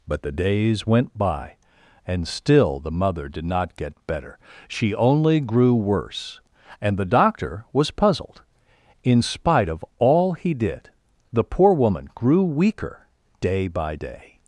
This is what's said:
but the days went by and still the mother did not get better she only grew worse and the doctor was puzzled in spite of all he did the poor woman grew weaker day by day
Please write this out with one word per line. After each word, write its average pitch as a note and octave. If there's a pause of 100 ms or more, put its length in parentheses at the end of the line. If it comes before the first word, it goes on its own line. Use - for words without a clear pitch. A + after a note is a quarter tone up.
but D2+
the D2
days G2+
went A2+
by F2+ (520)
and F2+
still G#2+
the D2+
mother E2
did E2
not F2+
get -
better - (280)
she G2+
only D3+
grew B2
worse G2 (400)
and G#2
the G2
doctor A2
was C#3
puzzled - (600)
in A#2+
spite A#2+
of D#2+ (140)
all E3+
he E3
did F#2+ (440)
the A2+
poor G3
woman G2+
grew D#3
weaker E3+ (320)
day F#2+
by D#2+
day - (100)